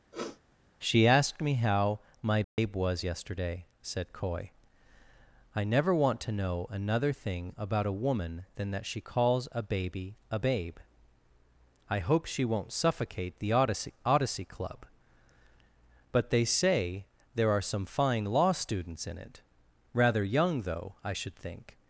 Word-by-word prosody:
She 115 Hz, -1 st, +7 dB
asked 135 Hz, +4 st, +6 dB
me 145 Hz, -2 st, +1 dB
how 105 Hz, -3 st, +2 dB, 0.2 s
my 110 Hz, -1 st, +3 dB
babe 105 Hz, 0 st, -2 dB
was 90 Hz, -1 st, -1 dB
yesterday," 90 Hz, -1 st, -5 dB, 0.2 s
said -, -, -6 dB
Coy. -, -, -5 dB, 1.0 s
"I 105 Hz, -1 st, -1 dB
never 145 Hz, -, +4 dB
want 135 Hz, -7 st, +3 dB
to 110 Hz, -3 st, -4 dB
know 90 Hz, +1 st, -2 dB
another 110 Hz, +8 st, 0 dB
thing 90 Hz, -8 st, -6 dB
about 105 Hz, 0 st, -1 dB
a 100 Hz, 0 st, -2 dB
woman 95 Hz, -10 st, -2 dB
than 100 Hz, 0 st, -4 dB
that 100 Hz, +3 st, -5 dB
she 110 Hz, +2 st, -5 dB
calls 125 Hz, +3 st, +2 dB
a 120 Hz, -2 st, -3 dB
baby 95 Hz, -1 st, -5 dB, 0.2 s
a 110 Hz, -, -1 dB
babe. 105 Hz, -8 st, -1 dB, 1.1 s
I 100 Hz, -, +1 dB
hope 155 Hz, -, +2 dB
she 130 Hz, -, -1 dB
won't 110 Hz, -4 st, -2 dB
suffocate 120 Hz, -, -1 dB
the 105 Hz, +1 st, -2 dB
Odyssey 130 Hz, +2 st, +2 dB
Odyssey 130 Hz, -8 st, +3 dB
Club. -, -, -10 dB, 1.3 s
But 120 Hz, -1 st, +2 dB
they 120 Hz, -1 st, +4 dB
say 100 Hz, -, +2 dB, 0.3 s
there 115 Hz, -3 st, +3 dB
are 105 Hz, -1 st, +3 dB
some 95 Hz, 0 st, -3 dB
fine 120 Hz, -3 st, +1 dB
law 150 Hz, -, +5 dB
students 90 Hz, -, -4 dB
in -, -, -8 dB
it -, -, -16 dB, 0.5 s
rather 120 Hz, -3 st, +5 dB
young, 145 Hz, -, +2 dB
though, 85 Hz, -3 st, -6 dB
I -, -, -4 dB
should -, -, -6 dB
think. -, -, -13 dB
110 Hz, 150 wpm, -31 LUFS, 95-125 Hz, 1.3 s, She